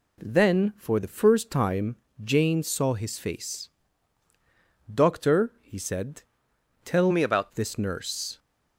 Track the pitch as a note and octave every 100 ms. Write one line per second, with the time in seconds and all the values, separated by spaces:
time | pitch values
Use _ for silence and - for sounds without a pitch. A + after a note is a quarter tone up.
0 | _ _ G#2+ C3+ G3+ F3+ G#3 - - A2
1 | G2 - G#3+ A3+ - D3 G2+ F#2+ G#2 A#2
2 | _ - G#2+ C#3 D#3+ E3 D3+ - C3+ A2+
3 | A2 - G2+ E2 - - - _ _ _
4 | _ _ _ _ _ _ _ _ - G#2+
5 | D#3+ - C#3+ E3 A3+ _ _ F#2+ - F#2+
6 | A#2 D#3 _ _ _ _ _ _ - F3
7 | F#3 F3 C3 G#2 - - G#2+ - G2+ F2
8 | - - - - _ _ _